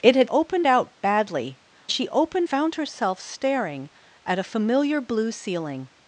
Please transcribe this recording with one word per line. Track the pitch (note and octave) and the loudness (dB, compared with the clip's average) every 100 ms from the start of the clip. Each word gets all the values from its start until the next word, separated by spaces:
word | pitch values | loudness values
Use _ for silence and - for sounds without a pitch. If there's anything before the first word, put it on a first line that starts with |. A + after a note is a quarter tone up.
It | A#3 | 6
had | C4 | 6
opened | A#3+ C4 D#4+ F#4 C#4+ | 4 2 0 0 4
out | B3+ - _ | 2 0 _
badly | G3 G#3 G#3 D#3 B2 C3+ _ _ - | 0 2 0 -2 -4 -10 _ _ -6
she | - B3+ | -4 0
opened | B3 D#4+ F#4 | 0 0 0
found | F4 C#4 D#4+ | -2 0 -2
herself | D#4+ D4 - G3+ F#3 | -2 -8 -2 -2 -2
staring | - - C4+ C4+ F#3 C#3 C#3 - - _ - | -10 -4 -2 0 -2 -6 -12 -18 -20 _ -4
at | F#3 | -4
a | |
familiar | G3 A3+ G#3+ C4 C#4+ D4+ | -2 -2 0 2 2 -2
blue | A#3+ A3 A3+ | -2 -2 -2
ceiling. | A3 - F3 D#3 C3+ C3 _ | -6 -6 -6 -6 -8 -12 _